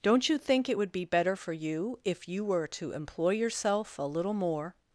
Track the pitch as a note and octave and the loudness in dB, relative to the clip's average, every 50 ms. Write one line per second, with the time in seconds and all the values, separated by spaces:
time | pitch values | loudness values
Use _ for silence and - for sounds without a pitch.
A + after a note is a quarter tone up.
0 | - G3+ A3+ B3+ B3+ - D#4 C#4 - - C4 C4 B3+ - A#3 G3 G#3 F#3 - F#3 | 6 6 4 6 4 2 0 0 2 2 2 2 4 0 0 0 0 -2 -2 -6
1 | F3+ - - F3 E3+ F#3 G3 F#3 - - E3 D#3+ D#3 D#3 D#3 D#3 F#3 A#3 B3+ - | -2 2 2 4 4 2 0 -2 -4 -8 -6 -4 -2 -2 -2 -2 -2 -4 -6 -4
2 | _ G3 F3 - - - F3+ G3 G#3+ G#3 F#3+ E3+ D#3 - - - F3 C3+ - D3 | _ -4 -4 -2 -6 -6 -4 -4 0 0 0 0 0 -4 -8 -8 -8 -6 -6 -6
3 | D#3 - - - E3 F3+ G3+ A3 A3+ A#3 - - - G#3 G3+ G#3 G#3+ - - - | -8 -8 -4 0 2 2 2 2 0 -2 -2 -2 0 0 0 0 -2 -6 -6 -6
4 | D3 C#3+ D3 E3 F3 G3 G#3+ G3+ F#3 E3+ D#3+ D3+ D3+ F3 - _ _ _ | -6 -2 -2 -2 -2 -2 -2 0 0 0 0 -2 -4 -8 -12 _ _ _